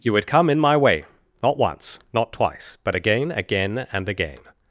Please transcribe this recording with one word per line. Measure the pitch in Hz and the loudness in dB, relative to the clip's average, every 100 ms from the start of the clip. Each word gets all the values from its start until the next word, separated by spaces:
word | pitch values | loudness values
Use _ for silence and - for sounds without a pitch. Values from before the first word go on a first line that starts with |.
You | 117 | 2
had | 104 | 0
come | - 147 170 | 2 2 4
in | 147 | 2
my | 151 | 4
way | 151 135 80 - _ _ _ | 4 4 2 -4 _ _ _
not | 120 139 | -2 2
once, | 104 71 - - _ | -2 -2 -14 -14 _
not | 113 117 | -2 -2
twice, | - 101 - - - | -2 -2 -2 -18 -10
but | - | -6
again | 92 107 110 151 | -2 0 0 0
again | 104 95 98 98 113 131 | -6 -2 -2 -2 -4 -6
and | 98 95 | -6 -6
again. | 101 80 69 - _ _ | -4 -6 -8 -20 _ _